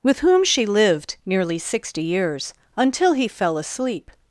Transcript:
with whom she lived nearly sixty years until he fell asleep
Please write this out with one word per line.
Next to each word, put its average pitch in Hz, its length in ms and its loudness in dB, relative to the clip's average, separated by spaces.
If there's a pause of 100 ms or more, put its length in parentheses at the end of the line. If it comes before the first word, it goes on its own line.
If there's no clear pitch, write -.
with 262 160 2
whom 370 240 4
she 269 220 0
lived 202 600 2
nearly 185 320 0
sixty 165 460 -6
years 165 500 -4 (240)
until 269 360 2
he 262 140 0
fell 170 300 -2
asleep 220 540 -6 (180)